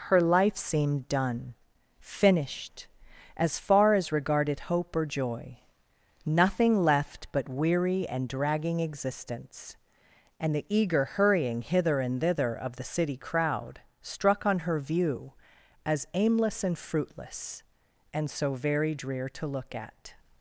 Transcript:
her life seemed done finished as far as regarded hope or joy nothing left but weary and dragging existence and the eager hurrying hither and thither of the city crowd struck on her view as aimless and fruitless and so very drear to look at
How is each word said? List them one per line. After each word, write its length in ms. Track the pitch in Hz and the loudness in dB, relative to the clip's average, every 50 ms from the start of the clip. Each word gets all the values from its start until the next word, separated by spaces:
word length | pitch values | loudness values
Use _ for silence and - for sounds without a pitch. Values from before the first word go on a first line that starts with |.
| - - | 2 4
her 120 | 190 180 | 4 6
life 360 | 170 165 175 180 196 214 - | 6 6 6 4 4 2 0
seemed 500 | - - - - 151 147 147 143 139 131 | -4 -6 -2 0 0 2 2 0 -2 -2
done 460 | _ 139 135 135 127 120 120 127 123 117 _ _ _ _ _ _ _ _ _ | _ -2 0 0 0 -2 -4 -8 -10 -14 _ _ _ _ _ _ _ _ _
finished 880 | - - - - - 196 185 170 139 - - - - - _ - - - _ _ - - - - - - - | -20 -18 -2 4 6 6 6 4 0 -4 -10 -12 -14 -14 _ -18 -20 -20 _ _ -20 -20 -20 -20 -20 -20 -4
as 220 | - - 160 - - | -2 -2 -2 -2 -6
far 340 | - - 196 202 208 214 214 | 2 4 6 6 6 6 4
as 180 | 196 175 - | 2 2 0
regarded 500 | 156 151 135 - 151 147 147 147 143 - | -2 -2 0 2 0 2 2 0 -2 -4
hope 340 | - - 175 175 175 - - | -2 -2 -2 -2 -2 -2 -2
or 100 | 165 160 | -2 -2
joy 540 | 147 - 143 131 120 117 120 - - 120 - _ _ _ _ _ _ _ _ _ _ _ _ - | -2 -2 -2 -2 -2 -4 -6 -10 -14 -16 -20 _ _ _ _ _ _ _ _ _ _ _ _ -4
nothing 580 | 151 156 170 180 196 - - 233 226 226 202 175 | 0 4 4 4 4 4 2 4 4 4 4 4
left 440 | 156 147 143 143 - - - - - | 4 4 4 2 -4 -10 -18 -16 -4
but 180 | - 139 127 127 | -2 -2 -2 -2
weary 600 | 127 135 156 165 175 175 180 185 185 190 185 - | -4 0 2 2 2 2 2 0 0 -2 -2 -4
and 180 | 127 131 131 | -4 -4 -4
dragging 520 | 120 135 135 143 147 151 156 151 170 170 170 | -4 -2 -2 -2 -2 -2 -2 -2 -2 -2 -2
existence 1000 | 165 156 151 143 - 131 - - - - 120 120 - - - - - - - _ _ _ _ _ _ _ _ _ _ _ _ _ | -2 -4 -4 -6 -6 -6 -6 -8 -10 -10 -10 -10 -10 -16 -18 -20 -18 -20 -20 _ _ _ _ _ _ _ _ _ _ _ _ _
and 160 | 165 156 151 | 0 0 0
the 100 | 151 - | 0 -2
eager 360 | _ 202 214 220 180 170 143 - | _ 2 2 2 4 2 2 2
hurrying 560 | - - - 202 208 202 175 139 120 117 117 | 0 0 2 4 4 4 2 2 0 -2 -4
hither 380 | - - 170 185 165 165 147 135 | -4 0 0 2 4 4 2 2
and 220 | 131 123 127 127 | 0 0 0 0
thither 340 | 151 175 175 156 131 120 117 | 0 0 0 0 0 -2 -2
of 220 | - - 127 123 | -4 -6 -8 -8
the 60 | - - | -8 -12
city 340 | - - - 165 147 135 | -6 -2 -2 -2 -2 -4
crowd 640 | 127 - - - 165 165 156 131 110 117 123 127 - - _ _ _ | -8 -8 -4 -2 0 0 0 -2 -4 -6 -10 -16 -18 -20 _ _ _
struck 440 | - - - - - 196 202 202 - | -16 -16 -10 0 2 2 2 2 0
on 120 | 208 190 180 | 0 0 0
her 200 | 156 175 165 151 | -2 -2 -2 -2
view 540 | 139 139 160 175 180 160 123 - 127 135 - - _ _ _ - _ _ _ _ _ | -2 0 0 2 2 0 0 -4 -8 -14 -20 -20 _ _ _ -20 _ _ _ _ _
as 220 | 156 156 147 - - - | -2 -2 -2 -4 -4 -2
aimless 480 | 180 208 226 226 226 220 214 - - | 0 2 2 2 2 2 0 -2 -2
and 140 | - 185 170 | -2 -2 -2
fruitless 840 | - - - - 156 143 - - - - - - - - - - - _ _ _ _ _ _ _ _ _ _ | -2 -6 -2 -2 -2 -2 -2 -8 -14 -14 -12 -12 -12 -12 -12 -14 -16 _ _ _ _ _ _ _ _ _ _
and 180 | - 151 156 143 | -4 -4 -4 -4
so 220 | - - 151 139 | -4 -2 -2 -2
very 420 | 135 127 131 147 147 147 156 156 156 | -2 -2 -2 0 0 0 0 -2 -2
drear 360 | 143 - 131 135 131 127 135 | -4 -6 -6 -4 -4 -4 -6
to 160 | _ - 156 | _ -6 -6
look 280 | 147 139 131 123 - - | -4 -4 -6 -8 -8 -10
at 380 | 113 110 - _ _ _ - - - _ _ _ _ | -10 -10 -12 _ _ _ -20 -20 -20 _ _ _ _